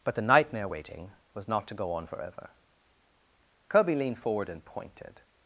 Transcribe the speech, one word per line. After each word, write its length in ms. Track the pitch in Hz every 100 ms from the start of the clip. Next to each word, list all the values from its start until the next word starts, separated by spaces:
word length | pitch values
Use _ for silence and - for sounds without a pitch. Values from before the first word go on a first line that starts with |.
But 120 | -
the 60 | 117
nightmare 460 | 110 143 151 113
waiting 460 | 101 78 76 78 90 - _
was 140 | 107 101
not 200 | 107 98
to 60 |
go 180 | 104 92
on 160 | 82
forever. 460 | 80 - 87 - - _ _ _ _ _ _ _ _ _ _ _ _
Kirby 260 | 202 180
leaned 240 | 143 135 113
forward 300 | 120 104 95
and 160 | 82
pointed. 560 | - - - - - - _ _